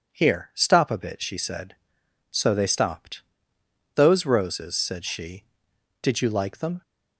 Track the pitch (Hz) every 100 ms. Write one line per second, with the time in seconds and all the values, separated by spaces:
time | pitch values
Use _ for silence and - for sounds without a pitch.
0 | _ _ 143 87 - - - 113 - 101
1 | 87 - - 92 - 87 95 - _ _
2 | _ _ _ - - 104 98 - 101 82
3 | - - _ _ _ _ _ _ _ -
4 | 147 185 156 117 90 - 82 - - 90
5 | 87 - 85 92 _ _ _ _ _ _
6 | - 120 120 104 98 - 160 180 _ _
7 | _